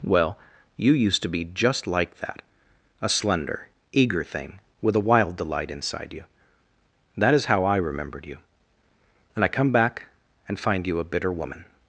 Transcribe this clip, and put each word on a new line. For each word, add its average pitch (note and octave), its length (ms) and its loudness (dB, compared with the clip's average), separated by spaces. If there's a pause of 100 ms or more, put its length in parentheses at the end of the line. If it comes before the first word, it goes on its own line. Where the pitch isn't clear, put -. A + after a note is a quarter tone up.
Well, F2+ 360 2 (380)
you A#2+ 160 4
used A2+ 280 2
to F#2+ 80 -4
be E2 160 -4
just G#2 400 -2
like F2 320 -2
that, - 240 -8 (600)
a A2 60 -2
slender, E2+ 580 -2 (240)
eager A#2+ 320 2
thing D2 360 -10 (220)
with G#2+ 140 2
a G#2 120 2
wild G#2+ 300 4
delight D2+ 320 -4
inside D2+ 420 -10
you. D2+ 120 -12 (960)
That A2+ 160 4
is C#3 120 2
how G2 200 2
I G2+ 100 2
remembered C#2+ 500 -4
you. C#2+ 120 -12 (1000)
And G#2+ 80 2
I F#2 60 2
come C3+ 220 0
back A#2 320 2 (440)
and G2+ 100 -4
find F#2+ 300 -2
you E2+ 120 -2
a E2 40 -4
bitter F2 280 -4
woman. D#2 340 -8 (220)